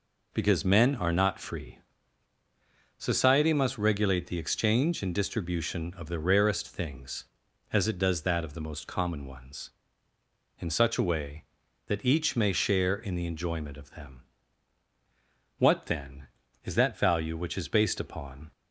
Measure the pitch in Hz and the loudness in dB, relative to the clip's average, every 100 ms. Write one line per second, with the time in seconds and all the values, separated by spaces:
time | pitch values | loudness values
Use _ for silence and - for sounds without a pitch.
0 | _ _ _ - 95 90 92 101 127 135 | _ _ _ 0 2 2 4 6 4 2
1 | 85 87 95 - - 82 65 - _ _ | 0 2 2 0 -8 -8 -8 -16 _ _
2 | _ _ _ _ _ _ _ _ _ _ | _ _ _ _ _ _ _ _ _ _
3 | - 110 131 139 156 151 131 - 107 104 | -2 2 4 4 4 2 0 2 2 4
4 | 101 92 87 87 78 - 107 113 156 170 | 2 2 0 -6 -4 0 2 4 2 0
5 | 95 87 98 110 87 87 - 87 82 87 | -2 -2 -2 -2 -2 -2 -2 -4 -4 -6
6 | 80 85 82 98 104 101 - - 80 65 | -6 -2 2 4 4 0 -6 -6 -6 -6
7 | 65 - - _ _ _ _ 107 98 92 | -12 -12 -14 _ _ _ _ 0 0 0
8 | 95 85 90 85 80 78 78 78 - - | 0 2 0 0 -2 -6 -6 -6 -6 -2
9 | 87 78 67 65 65 - - _ _ _ | -2 -2 -8 -12 -14 -14 -16 _ _ _
10 | _ _ _ _ _ _ 85 - 117 - | _ _ _ _ _ _ -4 0 0 2
11 | 95 80 71 76 _ _ _ _ _ 101 | 0 0 -4 -10 _ _ _ _ _ -2
12 | 123 151 - 120 104 90 - 95 92 101 | 2 2 0 0 0 0 0 2 2 0
13 | 101 90 85 80 87 82 73 69 73 - | -2 -2 -2 -2 -2 -2 -4 -8 -12 -12
14 | 69 65 _ _ _ _ _ _ _ _ | -12 -16 _ _ _ _ _ _ _ _
15 | _ _ _ _ _ _ 131 180 - 78 | _ _ _ _ _ _ 4 4 -2 -4
16 | 67 69 69 _ _ _ - 87 127 - | -4 -14 -16 _ _ _ -2 2 2 2
17 | 98 82 80 82 85 - 82 107 107 - | 2 2 0 -4 -4 -4 0 2 2 -2
18 | 78 - 69 67 73 _ _ | -6 -8 -10 -12 -16 _ _